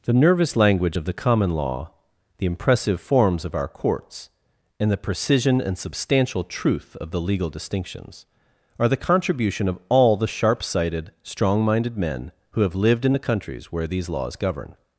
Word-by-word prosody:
The 120 - 0
nervous 165 +5 +5
language 95 -6 +4
of 90 - -2
the 90 - -4
Common 105 -2 +2
Law, 70 -5 -4 0.5
the 95 - -2
impressive 100 +1 +1
forms 100 - +3
of 90 - -7
our - - -2
courts, - - -5 0.5
and 105 - +1
the 100 - +1
precision 130 +6 +2
and 95 -5 -4
substantial 130 -4 0
truth 90 - -3
of 80 - -9
the 90 - -2
legal 90 0 -2
distinctions, 95 +4 -9 0.5
are 120 - +4
the 135 +2 0
contribution 150 - +1
of 90 -1 -2
all 125 -4 +7
the 110 +2 -2
sharp 115 +1 +1
sighted, 85 -2 -2
strong 100 +3 0
minded 115 +2 0
men 70 -9 -4 0.2
who - - -2
have 95 -4 +1
lived 115 +6 +3
in 135 - +4
the 135 - +1
countries 115 -7 -4
where 80 -1 -3
these 90 0 -4
laws 80 - -5
govern. - - -5
100 Hz, 175 wpm, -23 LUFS, 90-120 Hz, 0.5 s, all